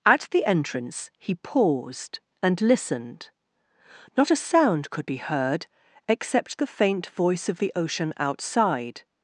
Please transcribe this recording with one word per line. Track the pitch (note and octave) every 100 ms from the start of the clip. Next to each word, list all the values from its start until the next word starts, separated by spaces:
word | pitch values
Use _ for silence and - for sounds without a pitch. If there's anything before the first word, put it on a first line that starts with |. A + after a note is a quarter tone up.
At | - C#4 -
the | F4
entrance | - F3+ C#3+ C3 B2 - - _
he | -
paused | F3 - C#4+ F#3+ C3+ - E3 - - _ _
and | F3+ F3+
listened. | A3 C4 - B2+ A#2+ - - _ _ _ _ _ _ - - -
Not | C#4+
a |
sound | D#4 - E4 C#4 D#3+ C#3+
could | - -
be | C3
heard | - D3 C3 D#3 - _ _ _ -
except | A3+ - A#3+ - -
the | C#4+
faint | - G3+ G3 E3+
voice | - F3+ F3+ -
of | F3+
the | G3+ F3+
ocean | E3 - D#3 -
outside. | C#3+ - - A#3+ G#3 C3+ A#2+ - _ _